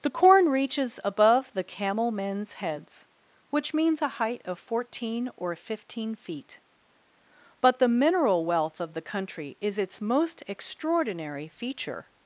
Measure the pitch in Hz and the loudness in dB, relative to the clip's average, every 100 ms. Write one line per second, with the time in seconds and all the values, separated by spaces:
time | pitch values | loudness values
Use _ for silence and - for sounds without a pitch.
0 | 294 - 370 381 349 269 269 285 254 - | -4 4 8 8 6 2 0 -2 -4 -2
1 | 202 196 214 247 262 190 180 - 196 208 | -4 4 6 6 2 -6 -6 -4 -4 0
2 | 233 214 196 196 208 - 185 151 165 - | -2 -2 -4 -4 -8 -6 -6 -6 -10 -20
3 | - _ _ _ _ 294 294 311 320 311 | -20 _ _ _ _ -2 0 0 2 2
4 | 277 - 226 240 - 180 - 233 247 - | -2 -2 -4 -2 -8 -10 -4 -4 -4 -8
5 | 226 226 247 - 180 170 - 214 - 233 | -6 -4 -6 -6 -6 -6 -8 -10 -8 -8
6 | 220 220 - 151 - - _ _ _ _ | -6 -8 -10 -10 -12 -20 _ _ _ _
7 | _ _ _ _ - _ 254 247 247 240 | _ _ _ _ -20 _ 2 4 2 4
8 | 294 370 262 175 165 170 156 - 165 160 | 4 4 2 2 2 0 0 -4 -8 -8
9 | - 202 190 - 143 - 208 202 190 - | -6 -6 -6 -8 -12 -6 -4 -2 -4 -4
10 | 208 262 330 - - 202 - - 311 339 | 0 0 0 -4 -12 -10 -10 -6 -2 0
11 | 254 175 151 143 156 - 240 269 - 101 | 0 -4 -6 -8 -10 -10 -10 -8 -8 -8
12 | - _ | -12 _